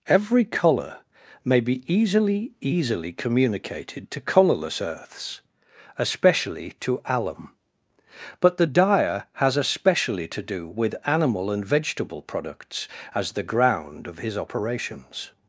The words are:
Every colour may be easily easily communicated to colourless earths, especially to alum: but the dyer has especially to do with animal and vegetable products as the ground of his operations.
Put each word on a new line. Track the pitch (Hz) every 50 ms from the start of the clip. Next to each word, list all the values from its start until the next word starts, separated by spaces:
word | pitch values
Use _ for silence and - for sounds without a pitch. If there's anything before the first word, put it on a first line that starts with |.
| _
Every | - 151 196 208 208 233 247 226
colour | - - - - 170 139 92 69 76 - - _ _ _ _ - - - - _
may | 123 127 123
be | 117 120 131 127 - -
easily | 170 208 226 196 185 214 220 202 202 202 220 - _ _
easily | - 139 156 180 147 117 110 85 80 87 87
communicated | - - 120 120 127 131 120 104 95 - - - - - - - - 98 _
to | - 139
colourless | - - - 190 190 180 127 82 78 78 - -
earths, | 101 85 80 - - - - - - - - - _ _ _ _ _ _ _ - - - -
especially | - 120 - - - - 185 165 - - 104 85 78 82 87 - _
to | - 131 123 123 _
alum: | - 127 123 107 87 76 - - - _ _ _ _ _ _ _ _ _ _ _ _ - - - - - _
but | - 180 -
the | - 175
dyer | 151 123 170 185 202 208 160 107 87 90 101 - _ _
has | - 139 135 127
especially | 143 131 - - - _ 190 175 - - - 107 90 82
to | - - 107
do | 95 - 98 90 85
with | 82 92 110 113 107 107 - -
animal | 143 147 165 165 135 107 92 95 101
and | 104 104 101
vegetable | 98 143 156 151 - - - 107 - 82 78
products | - - - 87 76 78 73 _ - _ - - - - - - - - -
as | 107 98 - -
the | 104 95
ground | - 110 117 127 127 107 85 76 73 76 76 82
of | 90 82 78
his | - 113 101
operations. | 101 85 - - 117 104 113 123 117 - - - 69 - _ - - - - _ _ _